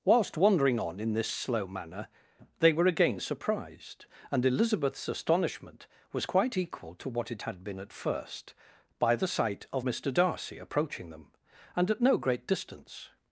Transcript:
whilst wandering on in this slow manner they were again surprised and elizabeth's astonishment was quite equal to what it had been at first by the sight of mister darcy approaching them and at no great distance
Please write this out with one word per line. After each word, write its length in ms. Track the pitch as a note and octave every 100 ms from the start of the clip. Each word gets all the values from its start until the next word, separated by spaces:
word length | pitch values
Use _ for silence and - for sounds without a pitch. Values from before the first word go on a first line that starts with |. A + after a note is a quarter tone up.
whilst 320 | - A#3 G#3
wandering 440 | D#3 G3+ F3+ C#3 A#2+
on 200 | F2+ F#2
in 140 | A2+
this 160 | A2 -
slow 380 | - - A2+ F#2+
manner 400 | F#2+ E2 F#2 A2 _ _ _ - _
they 160 | E3
were 140 | D#3 F3+
again 320 | E3+ D#3+ F#2+
surprised 880 | - C#3 - G3+ E2 D2 - - - - -
and 120 | C3
elizabeth's 640 | B2+ C3+ A3+ G3 C#3 - -
astonishment 760 | - - F3 E3+ - F#2 - - _ _
was 140 | C3+
quite 340 | - F#3 B3+ F#3+
equal 380 | F3+ - E2
to 140 | F2+ C3+
what 240 | A#2 A#2
it 100 | G#2+
had 240 | - F#2
been 160 | F#2+ F#2+
at 140 | G2+
first 580 | - E3 D#2+ - - - - - - _ _
by 180 | A#2 A#2
the 120 | F#3+
sight 380 | - A#2 G2+ -
of 140 | C3
mister 280 | B2+ A#2+ C#3+
darcy 460 | C3+ F3+ F#2 - -
approaching 540 | - D3+ C#3 - E2+
them 200 | D#2+ - _ _ - -
and 160 | - F#3
at 100 | G#3+
no 160 | B3 G3+
great 300 | B2+ B2 -
distance 640 | F#3+ - - - - - _ _